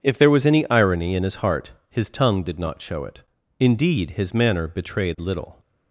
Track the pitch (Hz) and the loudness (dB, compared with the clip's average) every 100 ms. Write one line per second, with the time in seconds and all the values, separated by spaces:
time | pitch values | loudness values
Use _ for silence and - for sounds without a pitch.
0 | 143 123 147 143 143 156 - 120 98 87 | -2 4 4 6 4 2 4 4 4 2
1 | 85 92 95 - 104 73 - - _ - | -2 -2 -2 -2 -2 -2 -6 -20 _ -6
2 | 107 - 131 98 87 82 82 - - 80 | -6 0 0 0 -4 -6 -8 -8 -10 -10
3 | 64 - _ _ _ _ 127 117 165 143 | -10 -14 _ _ _ _ 2 2 0 0
4 | 82 - 92 113 117 90 80 95 - - | -2 -4 -4 0 0 0 -4 -8 -6 -4
5 | 92 82 85 87 - - _ _ _ | -4 -4 -6 -6 -8 -20 _ _ _